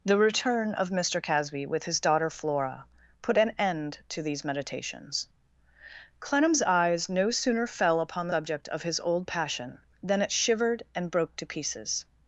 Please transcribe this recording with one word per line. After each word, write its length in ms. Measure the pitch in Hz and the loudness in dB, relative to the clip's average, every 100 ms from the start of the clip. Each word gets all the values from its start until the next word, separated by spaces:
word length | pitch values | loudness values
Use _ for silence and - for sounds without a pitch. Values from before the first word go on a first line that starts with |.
The 140 | 196 202 | 4 6
return 560 | 214 214 262 233 214 | 6 4 0 0 0
of 220 | - 185 | -2 0
Mister 260 | 185 175 175 | 0 0 -2
Casby 480 | - 151 143 143 139 | 0 0 0 -6 -4
with 160 | 156 | -4
his 160 | - 160 | -2 0
daughter 320 | 170 156 160 | 4 4 2
Flora, 540 | - 156 143 135 131 - _ _ _ | -2 -2 0 -2 -6 -18 _ _ _
put 160 | - 214 | 0 2
an 140 | 220 214 | 2 2
end 400 | 202 160 151 - _ | 0 0 -4 -8 _
to 160 | - | -6
these 220 | 151 143 | -4 -4
meditations. 840 | 151 139 135 131 - - 143 - - _ _ _ _ _ - - - _ | -4 -4 -4 -8 -8 -12 -8 -8 -8 _ _ _ _ _ -20 -20 -20 _
Clennam's 420 | - 285 320 311 | 0 4 4 4
eyes 460 | - 180 175 170 - | 4 4 4 2 0
no 220 | 185 202 | 2 2
sooner 360 | 233 262 233 233 | 2 0 0 -2
fell 320 | - 180 165 | 2 2 4
upon 300 | 160 180 175 | 0 -4 -2
subject 380 | 165 156 151 - | -2 -2 -6 -6
of 140 | 156 | -6
his 140 | 170 160 | -4 -2
old 300 | 170 175 180 | 0 0 -2
passion 520 | 175 151 - 127 - _ _ | -4 -2 -4 -8 -12 _ _
than 200 | 180 202 | -2 0
it 100 | 202 | 0
shivered 520 | - - 220 233 233 - | 0 2 2 2 0 -4
and 160 | - 175 | -6 0
broke 260 | 180 165 - | 0 0 -4
to 80 | |
pieces. 640 | 165 - - 113 107 - - _ | -8 -6 -6 -6 -6 -6 -8 _